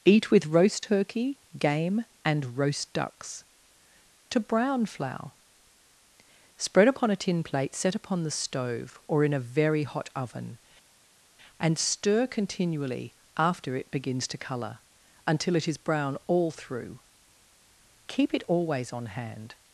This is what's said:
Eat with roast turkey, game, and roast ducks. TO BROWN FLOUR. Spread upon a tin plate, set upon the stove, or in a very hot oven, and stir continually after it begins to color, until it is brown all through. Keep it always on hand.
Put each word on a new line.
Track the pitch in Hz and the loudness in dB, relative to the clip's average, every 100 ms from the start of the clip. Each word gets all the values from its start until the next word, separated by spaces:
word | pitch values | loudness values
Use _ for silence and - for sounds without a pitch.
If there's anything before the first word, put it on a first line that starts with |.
Eat | 180 214 - | 8 8 8
with | 208 151 | 4 6
roast | 165 202 - | 6 6 2
turkey, | - 196 202 226 254 277 _ 147 | 0 0 0 -2 -4 -6 _ -2
game, | 151 147 170 208 233 _ | 0 0 0 -2 -4 _
and | 160 151 131 120 | 0 0 -2 0
roast | 143 143 - | 0 0 -6
ducks. | - - _ - - - _ _ _ _ - _ _ _ | -4 -6 _ -16 -16 -18 _ _ _ _ -20 _ _ _
TO | 254 | -2
BROWN | 214 226 262 262 | 0 0 2 0
FLOUR. | 220 - 135 - 139 _ _ _ _ _ _ _ _ _ _ - _ - | -2 -2 -6 -6 -12 _ _ _ _ _ _ _ _ _ _ -20 _ -10
Spread | - 185 226 | 2 6 6
upon | 262 233 | 4 0
a | |
tin | 196 - 170 | 0 0 -2
plate, | 160 139 135 | 0 -2 -2
set | - 185 | -2 -2
upon | 180 - 180 | -2 -4 -2
the | 160 | -2
stove, | - - 139 123 117 127 - - | -4 -4 -4 -4 -4 -8 -16 0
or | 156 | 2
in | 147 | 4
a | 143 | 2
very | 120 139 151 156 | -2 2 2 2
hot | 139 156 - | -2 -6 -8
oven, | 139 123 123 120 117 _ - _ _ _ _ _ _ - _ | -8 -8 -10 -12 -14 _ -20 _ _ _ _ _ _ -20 _
and | 165 160 | 0 2
stir | - - 208 214 254 | -2 0 2 2 2
continually | - 196 - 175 156 139 123 120 _ _ - | -2 -4 -2 -2 -2 -4 -6 -10 _ _ 0
after | 165 180 - 131 | 0 0 -4 -6
it | - | -4
begins | 143 131 127 - | -4 -2 -4 -4
to | 139 | -8
color, | - 127 110 117 _ _ _ _ - | -8 -6 -8 -12 _ _ _ _ 0
until | 156 - 170 | 0 2 0
it | 170 | 0
is | 147 | -4
brown | - 151 143 139 - | -2 -2 -2 -6 0
all | 180 165 | 0 0
through. | - - 120 - - _ _ _ _ _ _ _ _ _ _ - | -4 -10 -10 -10 -16 _ _ _ _ _ _ _ _ _ _ -8
Keep | - 285 | -2 0
it | 277 - | 0 0
always | 175 165 139 123 | 0 0 -2 -4
on | 120 117 | -8 -8
hand. | 98 117 107 110 - _ | -8 -10 -12 -16 -20 _